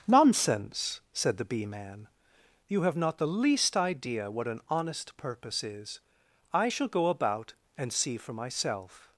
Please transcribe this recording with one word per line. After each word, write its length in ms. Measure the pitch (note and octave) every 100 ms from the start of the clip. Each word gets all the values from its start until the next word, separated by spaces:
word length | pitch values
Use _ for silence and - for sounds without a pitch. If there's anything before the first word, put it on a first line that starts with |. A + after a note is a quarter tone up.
| -
"Nonsense," 920 | C4 D4+ G#3 - G#2+ G2+ - - - _
said 240 | - - F#2+
the 80 |
Bee 200 | G#2+ A#2
man. 420 | G#2 G#2 G2 G2+ A2 _ _ _ _ _ _
"You 140 | G3+
have 140 | F3+ D#3+
not 200 | D#3+ -
the 100 | D3+
least 500 | G3 C#4 C#4+ - G3
idea 520 | F3+ D#3 C3 A2+ G2+
what 180 | A2 A#2
an 140 | A2+ -
honest 460 | D#3+ E3 D#3 - -
purpose 460 | C#3 A#2 A#2 -
is. 380 | A2+ G#2 G#2 - _ _ _ _ _
I 160 | E3+ A#3
shall 200 | - C#4
go 200 | F3+ E3+
about, 460 | E3 A#2 G#2 A2+ - _ -
and 160 | B2+
see 240 | - C#3+ A2+
for 160 | -
myself." 760 | A2+ B2 - D3 G2+ F#2 - -